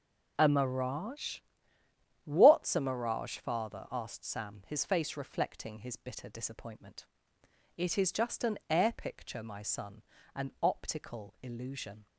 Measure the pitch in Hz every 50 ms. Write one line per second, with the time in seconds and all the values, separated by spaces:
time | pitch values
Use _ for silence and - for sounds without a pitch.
0 | _ _ _ _ _ _ _ - 151 147 143 143 135 127 127 131 127 127 135 156
1 | 185 226 285 302 - - - - _ _ _ _ _ _ _ _ _ _ _ _
2 | _ _ _ _ _ 147 143 165 214 285 311 - - - - 165 139 131 131 123
3 | 120 117 113 117 117 120 - - _ 135 120 117 110 107 - 101 104 - 127 123
4 | 113 110 - - - - - 117 107 104 101 98 - - 151 151 - - 196 170
5 | 151 - - 147 131 - - - 147 - - - - 117 107 107 104 123 113 -
6 | _ - 107 - - - - 113 110 - 120 - - 117 110 - - 101 - -
7 | - _ _ _ _ _ _ _ - _ _ _ _ _ _ - 175 175 - 208
8 | 190 185 - - 156 - - - - 233 214 - _ - 156 165 190 233 - -
9 | - 131 - - - - - 120 110 113 104 101 107 - - - 107 101 104 -
10 | _ _ - - - - _ - 135 135 - _ - 185 - - - - - 151
11 | - - - 113 104 101 _ _ - 123 120 113 123 131 135 135 - 101 104 104
12 | 104 _ _